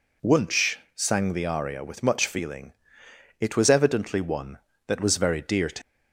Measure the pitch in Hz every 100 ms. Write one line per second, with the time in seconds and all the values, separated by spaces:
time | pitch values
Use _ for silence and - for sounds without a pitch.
0 | _ _ 107 156 95 - - - _ -
1 | - 104 98 87 85 80 71 67 71 -
2 | 127 - - 95 80 69 69 _ _ -
3 | - - - _ 110 - 113 139 143 120
4 | 101 98 85 76 67 67 _ _ - 107
5 | 101 87 90 80 76 101 80 - - _
6 | _